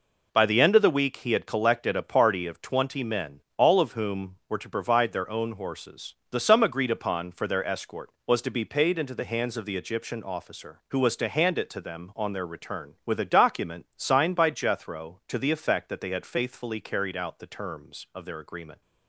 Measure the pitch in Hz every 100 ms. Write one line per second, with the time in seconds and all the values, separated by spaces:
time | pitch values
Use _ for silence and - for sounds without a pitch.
0 | _ _ _ - 107 107 156 214 196 139
1 | 139 - 123 107 - 110 113 120 113 95
2 | - 131 113 98 85 80 - 131 135 139
3 | 117 107 76 71 _ - 135 190 143 117
4 | 104 98 95 92 _ 107 104 104 92 120
5 | 117 98 92 113 113 104 92 80 80 78
6 | - _ _ 120 - 226 208 131 123 113
7 | 107 85 87 - 104 95 95 95 - 85
8 | 67 _ - 120 131 117 107 147 160 165
9 | 135 113 98 117 120 113 101 95 - 113
10 | - 117 98 90 - - 82 80 _ 135
11 | 123 - 113 147 180 143 - 101 87 82
12 | 87 107 104 98 87 80 - 92 71 -
13 | - 110 98 180 233 - 92 85 - _
14 | - 135 165 175 160 135 117 101 - 80
15 | 80 92 - 123 135 156 - 95 _ 98
16 | 95 92 - - 123 - 120 110 - 104
17 | 98 90 87 _ 90 - 98 78 73 76
18 | - 92 87 80 76 85 80 73 _ _